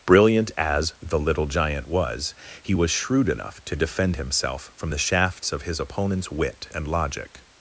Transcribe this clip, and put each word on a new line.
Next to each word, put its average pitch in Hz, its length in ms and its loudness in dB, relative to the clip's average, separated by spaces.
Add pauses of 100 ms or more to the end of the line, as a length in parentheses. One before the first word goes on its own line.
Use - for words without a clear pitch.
Brilliant 110 520 8
as 78 440 0
"the 80 180 -2
Little 76 260 0
Giant" 73 420 -2
was, 73 460 -2 (300)
he 101 100 -2
was 85 180 2
shrewd 131 380 2
enough - 380 -4
to - 100 -4
defend 90 400 0
himself 65 640 -4
from 82 140 -6
the 73 100 -2
shafts - 540 0
of 73 100 -6
his 82 180 -6
opponent's 98 500 -2
wit 73 440 -4
and 80 120 -6
logic. 78 560 -4 (180)